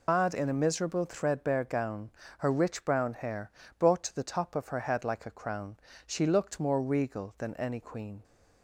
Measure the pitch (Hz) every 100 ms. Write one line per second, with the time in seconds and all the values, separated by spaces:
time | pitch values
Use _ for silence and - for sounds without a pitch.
0 | - 175 185 175 143 135 156 160 175 180
1 | 170 - 151 147 151 135 123 120 113 104
2 | 110 - - - 143 135 175 - - 135
3 | 123 117 123 107 107 - - _ 170 180
4 | - - - - 175 151 - 131 123 123
5 | 113 113 113 - 117 104 101 107 - -
6 | - - 156 190 - - 147 139 131 143
7 | 135 107 98 - 113 - 127 120 - 117
8 | 104 101 - _ _ _